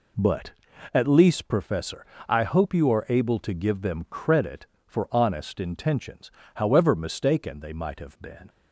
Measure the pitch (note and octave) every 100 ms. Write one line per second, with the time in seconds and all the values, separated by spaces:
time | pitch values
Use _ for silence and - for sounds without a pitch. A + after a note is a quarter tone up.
0 | _ - G2 E2 - _ _ - - C3
1 | B2 D3 F#3 - - G#2 - F#2+ - -
2 | - - - A#2 A2+ F3+ F#3+ F3+ D3 A2
3 | - B2 A#2+ A2+ - F2 G2+ G2 F#2+ E2
4 | E2+ - - D#3+ F2+ C2 - _ _ A#2+
5 | G2 A#2+ A#2 D2+ - - F2 F2 D#3 C#3+
6 | - - - _ - - G#2+ C#3+ E3 F2+
7 | D#2+ - C3+ D#3 - D2 D#2 D#2+ D#2 D2+
8 | C#2+ _ - - G2 _ _